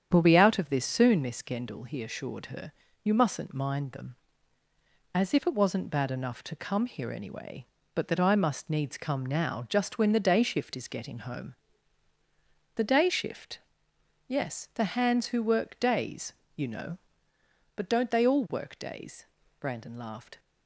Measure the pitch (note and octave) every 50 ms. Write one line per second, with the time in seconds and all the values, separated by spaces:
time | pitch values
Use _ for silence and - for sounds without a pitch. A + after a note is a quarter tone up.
0 | _ _ - F3 E3 E3+ E3 E3+ G3 A3 - - E3 - C#3+ B2+ - - - -
1 | A#3 B3 A3+ E3 C3 B2 A#2+ - - - B2+ A#2 B2 A2+ G#2+ - B2 B2+ C#3 C3+
2 | A2 G#2+ - - C#3 B2 A2 G#2 - - - - - D3+ _ _ _ _ _ _
3 | _ G#3 G#3+ A3+ B3 G#3 - - - - - C3+ C#3 C#3 C#3 C#3+ C#3+ C3 - -
4 | - B2+ B2 _ _ _ _ _ _ _ _ _ _ _ _ _ _ _ _ _
5 | _ _ - F3+ G3 - - C#4 - F4+ C#4 G#3 G3+ F#3 - F#3+ - C#3 - C#3+
6 | C#3 C3 C3 C3 B2+ B2 A#2 - - - D#3 _ - - G3 G#3 A#3+ B3 - -
7 | B2 A2+ A#2+ - G3+ - - - - - - - B2 _ _ _ _ _ _ -
8 | G3 - E3+ F3 F3+ F#3 G#3 G#3 F#3 D3+ C3 - - - D#3 D3+ D3 C3 - -
9 | - - C#3+ C3 C3 B2+ C#3 D#3+ E3 C3 - A2+ A#2+ - - G3+ G3 - - -
10 | A3 G#3 G#3+ A3 F#3+ F#3+ F3 G#3+ A#3+ - - D3+ - - - B2+ A#2+ - - A#2+
11 | A2+ B2+ B2 A#2+ A2 B2 A#2+ B2+ B2+ B2+ B2+ _ _ _ _ _ _ _ _ _
12 | _ _ _ _ _ _ _ _ _ _ _ _ _ _ _ - A3 G#3+ B3+ C#4
13 | F4 F4+ - - - - - - - _ - - _ _ _ _ _ _ _ _
14 | _ _ _ _ _ _ B3+ C#4+ - D#3 - - - _ _ - A3 F3+ - B3
15 | B3 A#3+ A#3+ B3 A#3 - - A#3+ A3 A3 A3+ A3+ - - - _ - B3 A#3+ D#3
16 | A2+ - - - - - _ _ _ _ _ - C#3+ A#2 A2 - - - E3+ -
17 | _ _ _ _ _ _ _ _ _ _ _ _ _ _ _ - G3 - A#3+ A#3
18 | B3+ - - A#3 A#3+ B3 C4+ C#4+ A#3 - - - - - - _ - - - -
19 | - - - - - _ _ _ _ _ _ _ - C#3 B2 A#2 A2 A#2+ A#2 A#2+
20 | A#2+ A2 A2 A2+ - - - - _ _ _ _ _